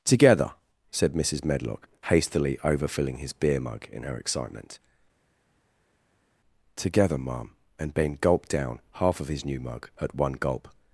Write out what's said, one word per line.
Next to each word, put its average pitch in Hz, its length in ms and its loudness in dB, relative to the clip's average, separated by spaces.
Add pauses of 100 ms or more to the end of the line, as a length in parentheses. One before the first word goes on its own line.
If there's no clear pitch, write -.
"Together?" 120 500 6 (400)
said 76 200 0
Missus 76 300 -2
Medlock, 62 460 -4 (160)
hastily 73 580 2
overfilling 71 540 -2
his 67 160 -10
beer 71 260 0
mug 57 320 -8
in 55 140 -12
her 65 120 -6
excitement. - 640 -8 (2000)
"Together, 90 440 2
ma'am," 62 340 -8 (260)
and 76 160 -6
Ben 76 260 0
gulped 87 280 4
down 65 320 -4 (140)
half 92 260 0
of 69 80 -8
his 73 160 -6
new 69 160 -6
mug 62 300 -12 (100)
at - 160 -6
one 69 160 0
gulp. 65 400 -6 (220)